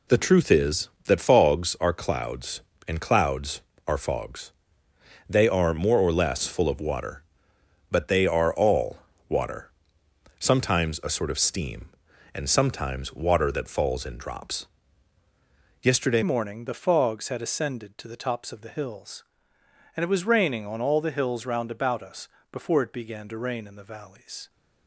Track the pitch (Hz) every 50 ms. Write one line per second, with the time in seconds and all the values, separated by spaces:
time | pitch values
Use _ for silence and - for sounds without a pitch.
0 | _ _ 127 - - - 185 180 - - 95 76 71 73 76 - - - _ _
1 | _ - 98 87 - - 131 117 90 76 71 85 87 - - - 82 87 85 -
2 | - - 78 64 58 58 62 62 64 - - - _ _ _ _ - - 82 82
3 | - - 123 104 82 71 67 65 71 76 - - _ _ _ _ _ - 76 71
4 | - - 67 58 53 - - - - - _ _ _ _ _ _ _ _ _ _
5 | _ - - - _ - 90 104 107 113 95 92 87 82 82 78 90 107 120 110
6 | 95 87 82 87 87 71 67 - - - - - 87 76 - 64 76 76 71 62
7 | 57 52 - - _ _ _ _ _ _ _ _ _ _ _ _ _ _ - 87
8 | 82 - 98 95 95 87 82 82 82 82 - - 104 107 95 67 57 52 - -
9 | _ _ _ _ _ _ 76 69 62 58 - - - _ _ _ _ _ _ _
10 | _ _ _ _ _ - _ _ - - 131 131 - - 95 85 82 80 78 -
11 | - - - - 85 73 71 - - - - 101 78 62 55 57 - - _ _
12 | _ _ _ _ - - _ - 71 69 - - 135 135 - - 73 67 65 65
13 | 67 - - - 80 87 87 82 76 71 69 69 - - - - 76 67 64 64
14 | - 67 58 58 - 67 60 50 - - - - - _ _ _ _ _ _ _
15 | _ _ _ _ _ _ _ _ _ _ _ _ _ _ _ _ - 127 127 -
16 | - 135 117 117 - 185 139 120 107 101 101 113 120 113 120 - - 185 175 156
17 | 135 117 110 107 - - 127 117 120 - - - 156 147 131 113 110 98 _ -
18 | - 117 117 - - 131 123 - - - 127 107 104 110 - 156 143 127 107 98
19 | 101 - - - _ _ _ _ _ _ _ _ _ _ _ _ _ _ _ -
20 | 170 175 196 180 175 220 233 226 196 151 127 113 104 101 110 113 120 139 151 156
21 | 156 160 135 143 135 123 123 117 117 127 120 120 117 113 117 - 135 127 123 110
22 | 101 87 - - - _ _ _ _ _ - 127 - - 170 147 127 - - 123
23 | 113 110 110 107 104 104 113 110 120 123 123 117 107 101 101 104 98 101 110 107
24 | 104 95 98 104 _ - - - - _ _ _ _ _ _ _ _